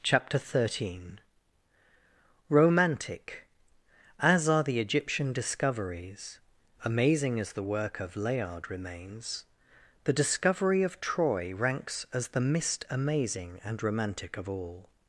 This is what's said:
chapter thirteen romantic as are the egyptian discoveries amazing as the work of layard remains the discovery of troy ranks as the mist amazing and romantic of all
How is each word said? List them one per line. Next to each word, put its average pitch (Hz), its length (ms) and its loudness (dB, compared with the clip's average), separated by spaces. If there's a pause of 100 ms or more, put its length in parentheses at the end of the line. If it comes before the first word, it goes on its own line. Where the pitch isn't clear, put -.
chapter - 360 2
thirteen 92 800 -2 (1300)
romantic 160 960 4 (720)
as 160 300 6
are 156 140 6
the 131 160 0
egyptian 135 520 0
discoveries 104 1080 -4 (440)
amazing 123 560 2
as 101 140 -4
the 104 80 -4
work 104 380 -2
of 92 180 -8
layard 101 540 -4
remains 90 720 -10 (600)
the 147 80 4
discovery 190 680 2
of 185 200 -2
troy 98 520 0
ranks 127 600 -4
as 127 160 -4
the 127 120 0
mist 147 460 0
amazing 127 760 -2
and 107 200 -6
romantic 104 560 -2
of 95 100 -8
all 92 400 -8 (200)